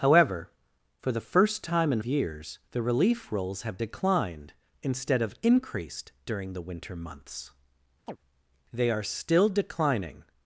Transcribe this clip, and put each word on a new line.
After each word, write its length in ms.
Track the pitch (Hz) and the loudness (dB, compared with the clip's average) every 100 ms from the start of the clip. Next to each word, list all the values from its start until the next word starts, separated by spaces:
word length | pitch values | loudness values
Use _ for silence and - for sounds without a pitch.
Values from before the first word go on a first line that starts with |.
However, 480 | 139 165 135 90 - _ _ _ _ _ | 8 6 6 0 -8 _ _ _ _ _
for 120 | 131 | -4
the 160 | 113 - | -4 2
first 360 | 175 202 - | 4 4 0
time 300 | - 170 165 | -4 0 2
in 80 | 117 107 | 0 0
years 540 | 143 87 78 - - _ | -2 -2 -6 -14 -16 _
the 120 | 123 | -4
relief 480 | 117 120 208 233 - | 0 2 2 0 -4
rolls 340 | 104 92 98 | -4 -2 -4
have 140 | 117 95 | -8 -6
declined 760 | 113 - 185 185 95 78 73 _ _ _ | -8 -2 0 0 -2 -6 -16 _ _ _
instead 360 | 139 127 - 127 | -6 -4 0 0
of 140 | 113 - | 0 0
increased 720 | 233 247 - 101 82 - - _ - | 4 4 2 -8 -8 -12 -16 _ -6
during 280 | 104 95 | -6 -4
the 80 | 90 | -8
winter 320 | 85 87 - | -8 -8 -8
months. 560 | 87 82 69 - - - _ _ _ _ _ - 160 _ _ _ _ _ | -10 -10 -12 -16 -16 -16 _ _ _ _ _ -14 -14 _ _ _ _ _
They 200 | 117 120 | 0 0
are 100 | 107 | 0
still 480 | 107 - - 165 208 | -4 -8 2 4 4
declining. 760 | 196 190 - 151 120 85 69 - _ | 2 -2 -2 0 0 -2 -12 -20 _